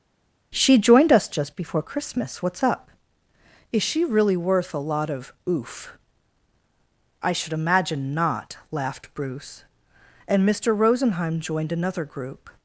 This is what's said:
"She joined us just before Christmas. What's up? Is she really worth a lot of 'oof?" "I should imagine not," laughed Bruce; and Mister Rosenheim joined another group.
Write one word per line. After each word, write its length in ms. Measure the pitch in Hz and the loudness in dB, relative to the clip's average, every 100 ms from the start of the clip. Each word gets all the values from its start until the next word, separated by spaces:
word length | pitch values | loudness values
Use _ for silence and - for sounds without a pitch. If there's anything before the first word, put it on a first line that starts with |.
| _ _ _ _ _ - | _ _ _ _ _ -2
"She 220 | - 262 | 4 6
joined 340 | 208 240 311 | 8 6 8
us 160 | 233 - | 4 4
just 280 | - 143 - | -6 -6 -6
before 260 | 165 160 | -4 -4
Christmas. 640 | - 294 - 247 139 - | -4 -8 -6 -6 -6 -6
What's 180 | 180 - | -6 0
up? 280 | 254 - - _ _ _ _ _ _ _ _ | 0 0 -8 _ _ _ _ _ _ _ _
Is 120 | 220 | -2
she 200 | - 311 | -2 -2
really 320 | 339 214 208 | 2 2 2
worth 380 | 185 175 185 175 | 2 2 0 0
a 60 | 151 | -6
lot 300 | 147 151 151 | -4 -2 -2
of 220 | 135 120 _ - | -6 -10 _ -4
'oof?" 500 | 165 113 - - - _ _ _ _ _ _ _ _ _ _ _ _ | -4 -4 -14 -18 -20 _ _ _ _ _ _ _ _ _ _ _ _
"I 80 | 175 | -4
should 220 | 175 - | -4 -4
imagine 600 | 156 160 190 175 147 135 | -4 2 2 0 -4 -4
not," 440 | 151 165 113 - - - | -2 -2 -2 -8 -20 -8
laughed 460 | 151 131 - - | -6 -6 -8 -16
Bruce; 480 | - 139 127 - - _ _ _ _ _ _ - | -8 -8 -8 -14 -20 _ _ _ _ _ _ 0
and 180 | 196 | 2
Mister 300 | 196 202 233 | 4 2 0
Rosenheim 640 | 208 220 240 254 180 165 160 | 2 2 4 0 0 -2 -4
joined 320 | 156 156 156 | -4 -4 -2
another 320 | 170 180 180 | -2 -2 -4
group. 460 | 147 143 131 - - _ | -8 -8 -10 -12 -20 _